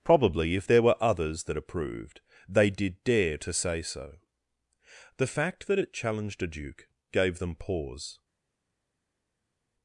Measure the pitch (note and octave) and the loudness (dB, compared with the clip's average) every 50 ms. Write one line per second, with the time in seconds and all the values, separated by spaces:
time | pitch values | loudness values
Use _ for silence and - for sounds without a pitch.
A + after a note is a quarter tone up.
0 | _ - E3 D#3 B2+ F#2+ D#2 E2 D#2+ E2 F2 G2 - - A#2 A#2 A2+ A#2+ - - | _ 6 6 6 6 2 2 2 0 0 0 -2 2 6 6 6 6 6 4 4
1 | A2 A#2 G#2 F2 D#2+ D#2 D#2 D#2 - - D#2 D2+ - - - F2+ D2+ B1+ A1+ A1+ | 2 0 2 0 -2 -4 -4 -6 -6 -6 -6 -6 -6 -6 -6 -4 -4 -4 -6 -10
2 | G#1+ - _ - _ _ _ - - - F#2+ A2 G#2+ G#2 G2 - G2+ F#2+ F2+ _ | -12 -14 _ -20 _ _ _ -20 -18 0 2 4 4 4 2 0 -4 -4 -4 _
3 | _ B2 A#2+ A2 F#2 D#2+ D2+ C#2+ - - E2+ - - F2+ E2+ E2 D#2 - - C#2 | _ 2 2 4 2 2 -2 -4 -6 -6 -6 -4 -2 -2 -4 -4 -6 -8 -10 -12
4 | C2+ C#2+ C#2+ - _ _ _ _ _ _ _ _ _ _ _ _ _ _ - - | -14 -14 -16 -20 _ _ _ _ _ _ _ _ _ _ _ _ _ _ -20 -20
5 | - - _ - C3+ - - D3+ D3 F3+ - _ - - G3 G3 F3 - - - | -20 -20 _ -4 -4 -2 0 -4 -4 -4 -6 _ -4 -2 0 0 0 -4 -6 -6
6 | - A2+ A2 G#2+ G#2 G#2 - - F#2+ E2+ D#2 D#2 D2 C#2 C2+ - - _ _ _ | -4 -4 -4 -4 -6 -8 -6 -6 -8 -6 -6 -10 -12 -12 -14 -18 -20 _ _ _
7 | _ _ - G2+ F#2+ F#2 E2+ E2+ F#2 F2 E2 _ - - F#2+ E2 D2 C2 B1+ C2+ | _ _ 0 2 2 2 0 -2 -6 -8 -8 _ -6 -6 -6 -6 -6 -8 -12 -12
8 | - - - _ _ _ _ _ _ _ _ _ _ _ _ _ _ _ _ _ | -14 -14 -16 _ _ _ _ _ _ _ _ _ _ _ _ _ _ _ _ _
9 | _ _ _ _ _ _ _ _ _ _ _ _ _ _ _ _ | _ _ _ _ _ _ _ _ _ _ _ _ _ _ _ _